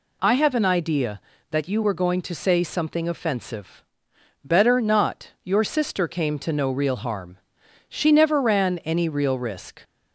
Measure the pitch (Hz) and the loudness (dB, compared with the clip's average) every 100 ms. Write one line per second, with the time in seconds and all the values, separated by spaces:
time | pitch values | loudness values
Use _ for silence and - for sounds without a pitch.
0 | _ _ 196 254 302 240 196 180 170 147 | _ _ 0 2 2 2 2 0 0 0
1 | 120 104 _ _ _ 156 151 214 214 180 | 0 -4 _ _ _ -4 -2 0 0 0
2 | 180 180 - 175 190 175 170 - 160 170 | 0 0 -4 -4 0 2 0 -2 -4 -4
3 | 165 170 165 127 - 107 98 - _ _ | -4 -4 -4 -4 -6 -10 -10 -20 _ _
4 | _ _ _ _ 135 170 220 247 214 214 | _ _ _ _ 0 2 4 2 2 2
5 | 147 - - _ - 196 214 - 294 - | 2 -4 -18 _ -2 0 0 -2 -2 -2
6 | 165 - 156 147 - 147 135 131 139 120 | -2 0 -2 -2 -2 -2 0 0 0 -2
7 | 120 101 87 90 _ _ _ _ _ - | -4 -4 -8 -18 _ _ _ _ _ -2
8 | 311 302 311 302 247 202 190 180 156 165 | 4 6 6 2 2 2 2 -2 -2 0
9 | 165 143 143 131 120 92 - - - _ | 0 0 0 0 -4 -6 -12 -20 -20 _
10 | _ | _